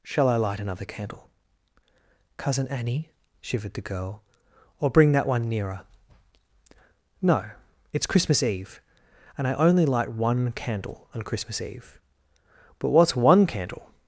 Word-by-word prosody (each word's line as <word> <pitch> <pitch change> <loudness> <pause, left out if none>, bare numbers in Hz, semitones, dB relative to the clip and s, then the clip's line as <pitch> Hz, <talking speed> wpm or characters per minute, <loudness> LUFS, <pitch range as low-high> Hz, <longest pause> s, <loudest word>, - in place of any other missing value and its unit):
"Shall 140 -3 +1
I 125 - +3
light 105 -2 -2
another 100 -1 -7
candle, 105 0 -11 1.1
Cousin 135 -1 -2
Annie?" 135 +4 -5 0.3
shivered 105 -5 -6
the - - -8
girl, 95 +1 -8 0.6
"or 140 - +1
bring 150 +2 +7
that 140 -1 +2
one 120 -3 0
nearer?" 100 -4 -4 1.4
"No, - - +3 0.5
it's 150 - -1
Christmas 165 -6 +3
Eve, 95 -2 -4 0.6
and 140 - -2
I 130 - 0
only 170 +3 +5
light 125 -4 0
one 120 +2 0
candle 110 -5 -7
on 110 - -7
Christmas 110 0 -5
Eve." - - -12 0.8
"But - - -2
what's 165 +1 +6
one 175 +12 +7
candle! 100 - -8
120 Hz, 135 wpm, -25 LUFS, 105-140 Hz, 1.4 s, bring